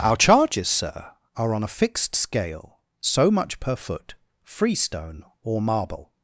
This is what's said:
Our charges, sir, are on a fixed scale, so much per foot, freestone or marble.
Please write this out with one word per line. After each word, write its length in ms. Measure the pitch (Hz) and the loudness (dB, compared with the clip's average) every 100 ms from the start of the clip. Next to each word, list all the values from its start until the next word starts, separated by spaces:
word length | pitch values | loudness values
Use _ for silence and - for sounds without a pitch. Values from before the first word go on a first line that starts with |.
Our 140 | 107 | 2
charges, 560 | 117 - 240 311 - 90 | 4 6 6 4 0 0
sir, 400 | - - - - _ _ - | -2 -2 -10 -16 _ _ -4
are 160 | 113 | -2
on 100 | 107 | -2
a 60 | 107 | -4
fixed 480 | - 233 - - - | -2 0 0 0 2
scale, 640 | - 120 85 78 - _ _ _ | 0 -2 -4 -8 -14 _ _ _
so 280 | - - 160 | -2 2 4
much 300 | 208 - - | 2 -2 -6
per 160 | - 123 | -6 -6
foot, 380 | - 82 - - _ _ | -6 -10 -10 -20 _ _
freestone 840 | - - 226 214 - - 80 78 - _ | -16 -2 0 2 0 -2 -12 -16 -20 _
or 180 | 113 110 | -4 -2
marble. 500 | 107 110 90 73 - _ | 0 0 -2 -10 -14 _